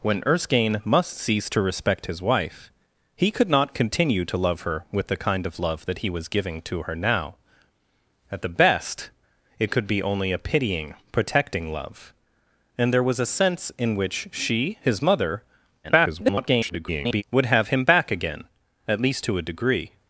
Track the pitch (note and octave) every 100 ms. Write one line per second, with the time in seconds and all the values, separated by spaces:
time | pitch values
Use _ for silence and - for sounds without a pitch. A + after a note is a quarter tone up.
0 | G#2+ G2+ - E3+ - B2 A2 G#2+ G#2+ D3+
1 | - - - G#2+ - A2 F#2+ - - F#2+
2 | - E2+ F#2 B2 D#2 - - _ _ _
3 | _ _ G3 - G#3 C#3+ C#3 - A2+ -
4 | E3 G2 F2 F#2 F2+ E2+ F2 D#2 - G2+
5 | - A#2 - F#2+ F2 - E2+ D#2+ - F#2
6 | G#2 E2+ D#2+ G2+ F#2 D#2+ - F2 D#2+ E2
7 | G2+ G#2+ D2+ - _ _ _ _ _ _
8 | _ _ _ G2 F2+ F2 F3 F2 - -
9 | - _ _ _ _ _ G#2+ B2+ G2+ G#2
10 | F#2 G2 F#2+ F2+ - D3+ A#2+ E2+ D2 -
11 | _ - G#2+ C#3+ - F#2 D#2+ D#2 C#2 -
12 | - _ _ _ _ _ _ - A#2+ B2
13 | B2+ B2+ A#2+ - F#3+ F3 - - A#2+ G#2
14 | F#2+ - - - - A#2 D3 A3+ C#3+ G#2
15 | D3 F#3+ F2 F#2+ _ _ _ _ - D#3+
16 | D#3+ D#2+ G#3+ G3 - B2 - E2+ D#2+ D#2
17 | D2 A2 - B2+ B2 A#2+ G#2 C3 C3 F3
18 | - F#2 E2+ D2+ - _ _ _ - G#2+
19 | C3 C3 - F#2 E2 E2+ B2 G#2+ C#2+ _